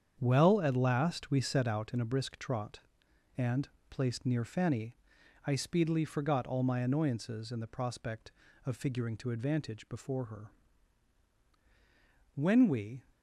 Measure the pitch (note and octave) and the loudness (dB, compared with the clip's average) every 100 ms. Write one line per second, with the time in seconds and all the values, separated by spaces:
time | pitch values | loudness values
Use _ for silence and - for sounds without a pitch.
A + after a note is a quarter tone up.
0 | _ - B2 C3 E3+ G#3+ D#3 B2+ B2+ B2 | _ -4 2 6 8 6 2 2 2 2
1 | E3 - - C#3 - C#3 A#2 G#2+ A2 B2 | 0 -2 0 0 2 0 0 -2 -2 -4
2 | A2+ C3+ - - - A#2 G#2+ - _ _ | 0 -2 -4 -10 -4 -4 -4 -14 _ _
3 | _ _ _ - A#2+ B2+ C#3+ _ _ - | _ _ _ -4 -2 0 -4 _ _ -2
4 | C3 - B2+ A#2+ A#2 - F3+ A#2+ A2+ - | -2 0 0 0 0 0 0 0 -4 -14
5 | _ _ - _ - C3+ - F3 D#3+ D#3+ | _ _ -20 _ -2 -2 0 0 2 2
6 | D3+ - C#3+ C#3 - B2+ B2+ B2 B2 C#3+ | 0 -2 0 0 0 0 2 2 0 2
7 | D#3 A2+ - A2 A2+ A#2+ A2+ - B2 - | 2 0 -4 -8 -6 -8 -8 -6 -6 -4
8 | B2 A2+ - _ - - - A#2+ D3 B2 | -8 -8 -14 _ -20 -10 -8 -4 -2 -2
9 | A#2 A2 B2+ A2+ C3 D#3 - G#2+ - A#2 | -4 -4 -4 -2 -2 -2 -4 -12 -12 -12
10 | - C3 A#2 G#2+ A2 - _ _ _ _ | -6 -6 -6 -10 -16 -20 _ _ _ _
11 | _ _ _ _ _ _ _ _ _ _ | _ _ _ _ _ _ _ _ _ _
12 | _ _ _ - D#3+ A#3 A#3+ B2 G2+ B2+ | _ _ _ -2 4 6 6 4 -2 -12
13 | - _ | -16 _